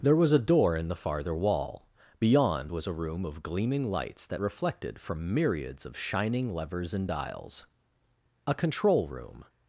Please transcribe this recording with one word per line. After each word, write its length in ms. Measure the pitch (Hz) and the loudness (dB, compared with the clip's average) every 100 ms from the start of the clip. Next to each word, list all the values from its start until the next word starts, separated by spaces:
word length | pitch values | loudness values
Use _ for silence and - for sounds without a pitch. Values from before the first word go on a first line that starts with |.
There 120 | 139 | 4
was 160 | 156 160 | 6 6
a 80 | 147 | 4
door 360 | 107 170 95 | 6 6 6
in 120 | 82 82 | 2 -2
the 80 | |
farther 400 | 87 82 76 78 | -4 -4 -2 -2
wall; 500 | 80 101 80 67 - _ _ - _ | 0 2 2 -2 -8 _ _ -20 _
beyond 520 | 113 139 123 73 73 | 4 6 4 0 -4
was 180 | 85 95 | -6 -4
a 60 | |
room 320 | 82 80 85 85 | -4 -4 -4 -6
of 180 | 78 | -8
gleaming 460 | 78 87 117 139 123 | -6 -2 0 -2 -2
lights 360 | 92 58 - - | -2 -4 -10 -8
that 140 | 90 | -4
reflected 600 | 101 - 175 - 71 - | -4 -2 -4 -4 -10 -10
from 340 | - 80 85 | -8 -6 -2
myriads 540 | 117 160 82 64 67 64 | 0 0 -2 -6 -10 -12
of 100 | - | -10
shining 560 | - 95 107 123 127 | -4 -2 0 -2 -2
levers 400 | 82 80 87 87 | -4 -4 -4 -4
and 160 | 101 95 | -2 -2
dials. 580 | 76 - - - - - _ _ _ _ _ _ _ | -4 -6 -10 -12 -12 -14 _ _ _ _ _ _ _
A 80 | - | -4
control 540 | 139 165 - 208 160 78 | -2 -2 2 4 4 2
room. 380 | 64 57 60 - _ | -8 -12 -16 -20 _